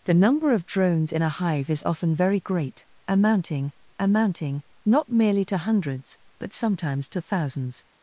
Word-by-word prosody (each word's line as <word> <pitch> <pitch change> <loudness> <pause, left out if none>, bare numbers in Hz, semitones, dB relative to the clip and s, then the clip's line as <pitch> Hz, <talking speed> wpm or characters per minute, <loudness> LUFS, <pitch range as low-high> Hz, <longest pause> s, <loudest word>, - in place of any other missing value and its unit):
The 175 - +3
number 270 - +5
of 210 -9 +1
drones 170 -5 +1
in 160 - 0
a 160 - +2
hive 155 -3 -2
is 155 -2 0
often 165 -1 0
very 190 +4 +2
great, 170 -7 -4 0.2
amounting 185 -8 +1 0.2
amounting, 190 -8 0 0.2
not 290 +8 +4
merely 215 -4 +3
to 190 -1 -2
hundreds, 160 -9 -2 0.2
but - - -9
sometimes 160 - +1
to 180 - -3
thousands. 140 -9 -3
175 Hz, 155 wpm, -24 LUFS, 150-200 Hz, 0.2 s, number